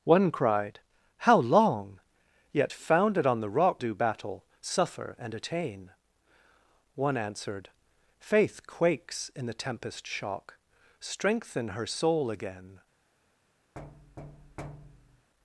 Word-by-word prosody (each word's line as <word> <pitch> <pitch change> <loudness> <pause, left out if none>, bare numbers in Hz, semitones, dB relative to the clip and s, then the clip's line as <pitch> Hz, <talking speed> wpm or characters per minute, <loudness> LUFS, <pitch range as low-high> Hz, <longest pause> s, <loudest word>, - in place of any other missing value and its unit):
One 175 +2 +7
cried: 105 -7 0 0.4
"How - - +8
long? 115 - +4 0.5
yet - - +1
founded 170 -2 +3
on 120 -3 +3
the 105 - -5
Rock 175 - +3
Do 115 -3 -4
battle, - - -3 0.2
suffer, - - -2
and 115 -2 -10
attain." 110 - -6 1.0
One 140 +1 0
answered: 105 -3 -6 0.5
"Faith 210 -3 +1
quakes 170 0 -1
in 130 - -7
the 115 - -6
tempest 120 +1 -8
shock: - - -7 0.4
Strengthen 195 - -2
her 110 -1 -6
soul 160 -6 +1
again." 95 -2 -10
125 Hz, 100 wpm, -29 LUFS, 105-170 Hz, 1.0 s, How